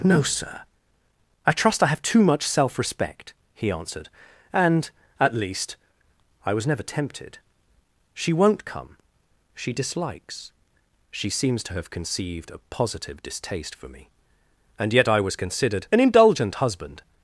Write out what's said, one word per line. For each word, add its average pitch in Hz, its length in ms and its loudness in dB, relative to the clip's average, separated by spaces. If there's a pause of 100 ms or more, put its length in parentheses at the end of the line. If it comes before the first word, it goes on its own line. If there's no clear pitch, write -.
"No, 175 200 6
sir. - 380 -6 (840)
I 156 60 4
trust - 320 2
I 165 40 4
have 147 140 0
too 226 220 4
much 151 180 4
self - 380 0
respect," - 560 -6 (180)
he 110 160 -4
answered, 80 400 -8 (420)
"and, 165 380 4 (300)
at 117 160 4
least, 95 400 -4 (680)
I 98 120 0
was 110 100 -2
never 147 160 0
tempted. - 560 -8 (800)
She - 180 -2
won't 196 320 2
come, - 320 -12 (560)
she - 200 -8
dislikes, 135 760 -8 (600)
she - 180 -6
seems 123 360 -2
to - 100 -10
have 87 160 -8
conceived 87 580 -8
a - 80 -18 (140)
positive - 500 -4
distaste - 540 -10
for - 140 -18
me, 65 200 -20 (680)
and 107 160 -2
yet 120 160 6
I 107 100 4
was 95 160 -2
considered - 560 -2
an 220 80 4
indulgent 220 540 6
husband." 92 480 -4 (220)